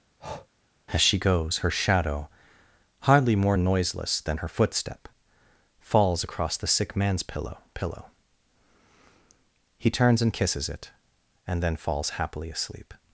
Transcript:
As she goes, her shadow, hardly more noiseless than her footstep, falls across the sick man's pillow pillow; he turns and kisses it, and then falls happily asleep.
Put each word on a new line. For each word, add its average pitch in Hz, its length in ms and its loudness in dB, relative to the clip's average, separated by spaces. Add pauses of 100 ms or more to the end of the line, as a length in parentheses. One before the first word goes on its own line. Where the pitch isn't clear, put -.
(920)
As 95 100 2
she - 180 2
goes, 85 400 2
her 87 100 0
shadow, 78 600 0 (720)
hardly 131 340 6
more 98 220 4
noiseless 92 680 0
than 78 180 -2
her 85 100 -6
footstep, - 600 -2 (720)
falls 95 440 2
across - 340 -6
the - 100 -8
sick - 280 -2
man's 98 280 0
pillow - 360 -8 (140)
pillow; - 340 -8 (1700)
he 113 120 2
turns 120 300 4
and 113 120 2
kisses 73 360 -2
it, - 220 -12 (560)
and 87 160 -2
then 82 140 0
falls 73 340 -4
happily 80 400 -6
asleep. - 440 -12 (180)